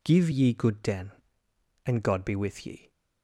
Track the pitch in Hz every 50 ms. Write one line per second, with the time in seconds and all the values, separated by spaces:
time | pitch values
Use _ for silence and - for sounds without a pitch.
0 | _ - 160 185 175 160 143 131 135 123 117 - - 117 104 107 - - 101 95
1 | 92 98 - _ _ _ _ _ _ _ _ _ _ _ _ _ _ - 123 117
2 | 101 117 98 95 95 - 104 98 101 98 - - - - - - _ _ _ _
3 | _ _ _ _